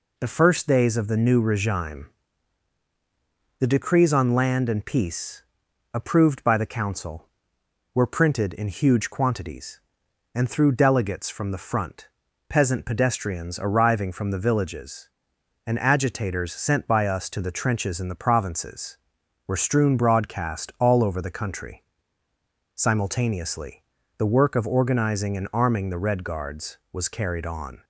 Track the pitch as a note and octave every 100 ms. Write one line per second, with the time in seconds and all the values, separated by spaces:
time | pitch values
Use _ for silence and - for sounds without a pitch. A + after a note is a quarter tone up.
0 | _ _ B2 - E3+ E3+ - C3 A#2+ A2+
1 | G#2 A2 A#2 B2 A2 G#2 G#2+ F#2+ D#2+ C#2+
2 | D2 _ _ _ _ _ _ _ _ _
3 | _ _ _ _ _ _ B2+ C3+ - F3
4 | E3+ C#3+ B2 B2 C3 C3 A#2+ G#2+ - C#3
5 | F2 - - - _ _ _ _ _ A#2+
6 | - E3 D#3+ C3+ - A2 F#2 A#2 G2+ F#2
7 | E2+ D#2 _ _ _ _ _ _ _ B2+
8 | B2 - D#3+ C#3 G2+ - G#2 - C#3+ A#2+
9 | - - B2+ A#2+ E2 B1+ - - _ _
10 | _ _ _ A#2+ B2+ - D3 A#2+ C3+ C3+
11 | G2+ F2+ - - G2+ F#2 - A#2 E2 -
12 | - _ _ _ _ D3+ C3 B2+ - A2+
13 | B2+ - G#2 F2+ E2+ E2+ G2+ G#2+ A#2 A2
14 | F#2+ - G2+ F#2+ A2+ A2 F2+ D2+ B1+ -
15 | - _ _ _ _ _ - - B2+ C#3+
16 | C3 - G2+ F2+ F2 - - D3 - A2
17 | G#2 F#2+ - - F2+ - C3 A#2 G#2 E2+
18 | F#2 F2 - A#2 F#2+ E2 A1+ - - -
19 | _ _ _ _ - F#2 - D3 C#3+ B2+
20 | A#2 A2+ A2+ - E2 D#2 - _ B2 B2
21 | G#2+ F2+ F2 - G#2 - A#1+ - _ _
22 | _ _ _ _ _ _ _ - A#2+ A2
23 | G2 - A#2+ F#2+ E2 - C#2+ - _ _
24 | _ _ G#2+ B2 C#3+ B2 G#2 B2+ B2+ B2
25 | A2 G#2 G2+ G2 F#2+ A2+ B2 A2 F#2+ F2
26 | G2+ G2 F2+ D#2+ C#2+ D2+ - - _ F#2
27 | E2+ - F#2+ E2+ E2 E2 C#2+ A#1+